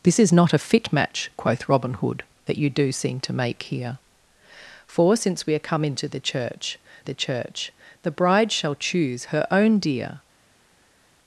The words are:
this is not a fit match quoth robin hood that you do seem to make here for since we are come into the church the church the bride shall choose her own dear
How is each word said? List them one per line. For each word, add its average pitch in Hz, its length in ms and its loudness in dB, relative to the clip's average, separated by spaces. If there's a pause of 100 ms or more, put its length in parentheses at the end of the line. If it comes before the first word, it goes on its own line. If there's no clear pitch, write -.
this - 160 4
is 208 120 6
not 175 220 6
a 156 40 4
fit - 360 2
match - 440 -2
quoth - 300 -2
robin 127 280 0
hood 123 280 -6 (220)
that - 120 -2
you 147 120 0
do 135 220 0
seem 127 300 -6
to - 120 -6
make 123 300 -4
here 127 360 -8 (880)
for 175 280 4
since 190 300 -4
we 151 100 0
are 147 40 -4
come 156 240 -2
into 143 240 -4
the 139 120 -8
church - 600 -6 (220)
the 139 120 -10
church - 600 -6 (280)
the 170 100 -4
bride 190 400 2
shall 147 240 -2
choose 131 500 -2
her 151 280 -2
own 214 260 4
dear 143 440 -4 (1040)